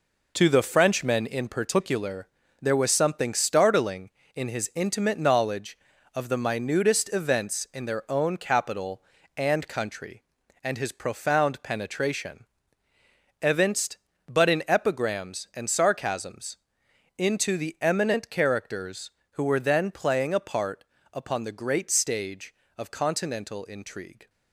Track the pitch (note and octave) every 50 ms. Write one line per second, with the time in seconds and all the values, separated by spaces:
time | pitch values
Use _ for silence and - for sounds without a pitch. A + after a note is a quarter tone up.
0 | _ _ _ _ _ _ _ - F3+ E3 C#3 C3 A#2 - - D#3+ E3+ G3 G3 -
1 | - B2+ A#2 A2+ A2 - C3 C3 B2+ A#2 - B2 A2+ - - F#3+ - - C3 A2
2 | G2+ G2 F#2+ F#2 F#2 _ _ _ _ _ _ _ B2+ C3+ C#3 C3+ C3 B2 - -
3 | D#3 D3+ D3+ - C#3 A#2+ A2 - - - - D3+ F3+ A3 A3 F3 A#2+ G2+ F#2+ F#2
4 | F#2 F#2+ _ _ _ _ _ C3 C3 A#2+ A#2 A#2+ G#2+ - _ E3+ F3+ G3+ - G#3+
5 | G3+ G#3+ G#3 - D#3 C#3+ B2+ A#2+ A2+ G#2+ G#2 G2+ G2+ - - _ _ _ _ _
6 | _ _ _ C3 B2+ A#2+ B2+ B2 A#2+ A#2 A#2 A#2 A#2+ C3 D3+ F3+ G3 G#3+ A3 -
7 | - - G3+ G3 E3 C#3+ C3 A2+ G#2 G#2 - - - _ - C3+ B2+ A#2 A2+ A2
8 | - - C#3 C#3 D3+ E3+ F#3 F3 - - C3+ A#2+ - - G#2 G2 F#2+ F#2+ F#2+ _
9 | _ _ _ _ _ _ _ - C3+ C#3+ D3+ D#3 D3 - - - A2 G#2 - -
10 | B2 A2 A#2+ A#2+ _ _ _ _ _ _ _ _ - C3 C3 A2+ C3+ B2 - _
11 | - B2+ A2 - - D3+ D3 D#3 D3+ C#3+ C3 - - - A#2 A2 G2+ - - -
12 | C3+ C#3+ C#3 - - F2 D2+ - - _ _ _ _ _ _ _ _ _ _ _
13 | _ _ _ _ _ _ _ _ - D3 D#3 D#3 F#3 G3 G#3 - - - - _
14 | _ _ _ _ _ - B2 D#3+ E3+ E3+ E3 D#3 - - E3+ G#3+ - A3 E3 B2+
15 | A#2+ A2 G#2 G2 F#2 F#2 F#2+ - - _ - B2 A#2 A2+ - - E3 G3 G3 -
16 | - A2 F#2+ F#2 - F#2+ - - - - - _ _ _ _ _ _ _ _ _
17 | _ _ _ - F3+ G3 A3 G#3 - G#3 F#3+ E3+ D3+ D#3+ - _ D3+ E3 F3+ G3
18 | G#3 G#3+ G#3+ A#3 - _ - F3+ D#3 C#3 B2+ A#2 - - A2 G2 F#2 F#2 F#2+ -
19 | - - _ _ _ _ _ - C#3+ C#3 C#3 C3+ B2 C#3 D3 D#3+ F3+ G3+ - -
20 | - D3 C3 C3 C3 D3 F#3 G3 _ - - A#2 G#2 G2 G2 _ _ _ _ _
21 | _ _ _ C#3 - - C#3 A#2+ A2+ A2 G#2 G#2 A#2 B2 C3+ F3+ F#3 - - -
22 | - - A#2+ G#2+ G2+ F#2+ G2 F#2+ - - _ _ _ _ _ - A#2 - - -
23 | D3 D3+ E3 - - D#3 B2 G#2+ G2+ - A2 G2+ F#2+ - G#2 G2+ G2 - - G2+
24 | F2+ F2+ - _ - _ _ _ _ _